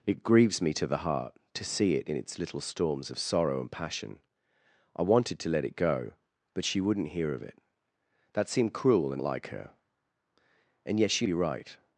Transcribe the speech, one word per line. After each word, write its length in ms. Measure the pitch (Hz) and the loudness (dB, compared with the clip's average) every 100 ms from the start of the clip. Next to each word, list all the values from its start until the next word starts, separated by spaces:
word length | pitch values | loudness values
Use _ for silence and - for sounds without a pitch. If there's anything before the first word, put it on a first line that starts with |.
It 180 | - 95 | -2 -2
grieves 380 | - 117 117 - | 6 6 6 4
me 120 | 80 | 0
to 140 | 78 67 | 0 -2
the 100 | 71 | -2
heart 380 | 85 69 62 _ _ | -2 -2 -4 _ _
to 100 | - | -10
see 320 | - - 101 | -8 0 2
it 120 | 69 - | 2 -2
in 100 | 71 | -6
its 220 | - - | -6 -8
little 220 | 85 71 | -6 -6
storms 500 | - - 85 69 67 | -8 -2 -2 -2 -6
of 80 | 65 | -8
sorrow 420 | - 87 80 65 | -2 0 2 -2
and 100 | 64 | -6
passion. 480 | - 80 - 53 50 _ _ _ _ _ _ _ | -8 -8 -8 -10 -14 _ _ _ _ _ _ _
I 80 | - | -4
wanted 340 | 90 117 120 76 | 4 4 4 -6
to 100 | 82 | -2
let 160 | 80 | 0
it 100 | 64 | -2
go, 380 | - 87 67 57 - _ _ _ | 0 0 0 -4 -14 _ _ _
but 120 | - | -6
she 160 | - 101 | -4 0
wouldn't 280 | 95 101 78 | 0 0 -2
hear 240 | 87 80 | -4 -4
of 80 | 65 | -4
it. 160 | - - _ _ _ _ _ _ _ | -10 -18 _ _ _ _ _ _ _
That 160 | - 104 | -4 -2
seemed 240 | - 113 | 0 0
cruel 400 | - 131 107 69 | 2 4 4 2
and 80 | 67 | -2
like 260 | 69 64 - | -4 -4 -8
her; 240 | 53 50 _ _ _ _ _ _ _ _ _ _ _ | -12 -14 _ _ _ _ _ _ _ _ _ _ _
and 140 | - 107 | -2 2
yet 140 | 101 | 4
she 140 | - | 2
be 100 | 110 | 2
right. 440 | 85 85 64 - - _ | 2 0 -2 -8 -20 _